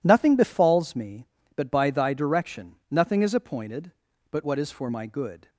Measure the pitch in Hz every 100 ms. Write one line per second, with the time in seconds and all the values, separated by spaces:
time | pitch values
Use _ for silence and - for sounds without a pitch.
0 | 170 226 302 262 220 - 170 170 160 123
1 | 104 104 - _ _ - 135 139 139 139
2 | 135 139 147 165 175 - 87 _ _ 151
3 | 170 202 208 240 - 131 107 123 175 _
4 | _ _ _ 147 147 139 147 - 127 117
5 | 110 143 120 85 _